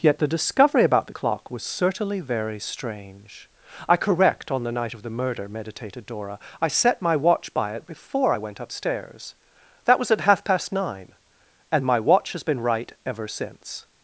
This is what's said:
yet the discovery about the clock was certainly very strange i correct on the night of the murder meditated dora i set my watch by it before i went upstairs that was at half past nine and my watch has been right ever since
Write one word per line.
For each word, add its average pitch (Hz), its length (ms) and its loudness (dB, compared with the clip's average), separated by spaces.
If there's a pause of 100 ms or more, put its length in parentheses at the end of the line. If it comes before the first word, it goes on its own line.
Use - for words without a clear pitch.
yet 151 160 4
the 151 100 0
discovery 254 560 4
about 139 220 4
the - 80 -18
clock 110 400 -4
was 120 140 -8
certainly 196 560 -2
very 110 400 -4
strange 101 880 -10 (380)
i 175 80 6
correct 175 540 2
on 135 120 0
the 120 100 -2
night 120 220 -4
of 107 80 -16
the 113 80 -8
murder 113 380 -4
meditated 107 580 -10
dora 104 320 -8 (240)
i 165 60 0
set - 340 0
my 165 140 2
watch 156 360 2
by 107 220 -2
it 117 120 -10
before 226 460 -2
i 117 80 2
went 104 220 -8
upstairs - 760 -6 (520)
that - 120 6
was 247 120 -4
at 214 120 4
half 196 220 4
past - 280 0
nine 131 420 -6 (580)
and 143 120 2
my 123 160 2
watch 151 340 4
has 165 100 -8
been 135 180 0
right 117 320 -2 (120)
ever 110 240 -6
since - 560 -10 (200)